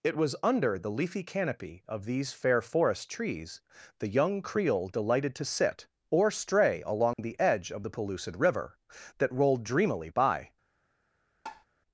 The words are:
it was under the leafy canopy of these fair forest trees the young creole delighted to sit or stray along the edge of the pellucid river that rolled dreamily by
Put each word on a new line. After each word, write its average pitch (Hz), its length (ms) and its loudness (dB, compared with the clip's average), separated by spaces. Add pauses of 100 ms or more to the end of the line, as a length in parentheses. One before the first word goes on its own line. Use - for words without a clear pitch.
it 151 140 0
was 151 240 2
under 160 380 2
the 98 100 -4
leafy 170 320 -2
canopy 131 680 -6
of 104 180 -6
these 131 280 -4
fair 123 300 2
forest 147 480 0
trees 92 500 -8 (380)
the 113 80 -4
young 156 340 2
creole 120 520 0
delighted 123 420 0
to 147 100 -6
sit - 440 -2 (200)
or 196 220 4
stray 151 520 2
along 110 400 0
the 110 140 -6
edge 120 360 2
of 101 100 -8
the 104 100 -6
pellucid 101 460 -6
river 107 420 0 (420)
that 135 120 2
rolled 131 320 2
dreamily 113 460 0
by 98 420 2 (1400)